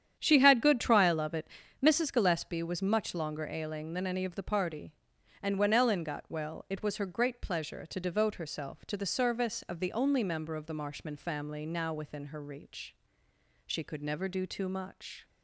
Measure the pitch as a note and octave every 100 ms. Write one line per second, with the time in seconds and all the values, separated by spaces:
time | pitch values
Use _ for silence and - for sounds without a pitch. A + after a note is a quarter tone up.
0 | _ _ - D4+ C#4 B3+ D4 C4+ - A3
1 | F3+ D#3+ D#3 D#3+ - - - _ C#4+ D4+
2 | D#4 A#3+ F#3 E3+ - E3 E3 F3 F#3+ G#3+
3 | - F3+ D#3 D3+ D#3 D#3+ D#3 D#3 D#3 F3
4 | F#3+ F#3 F#3 F3 - G#3 F3 D#3 E3 _
5 | _ _ _ _ G3+ G3 G3+ A3 B3 F#3+
6 | D3+ D3 _ D#3+ D3+ D#3+ - F#3+ G#3 G3+
7 | F#3+ F3 B3 - - E3+ D3+ - D3+ F#3+
8 | F3 F#3 G#3+ G#3 D#3 - C#3 - - G3
9 | G3 - B3 A#3 A#3+ - - E3+ F3+ A3
10 | C#4 C#4 G3 D#3+ D#3 D#3 D3+ D#3 D3 D3
11 | D#3 D3 - D3+ D3 D3+ D#3 E3+ E3 D#3
12 | D3+ D3 C#3+ D3+ C#3+ C#3+ - - - _
13 | _ _ _ _ _ _ - - D3+ D3
14 | D3 D3+ F#3+ F#3 F#3 - F#3+ F#3+ F#3 -
15 | - - _ _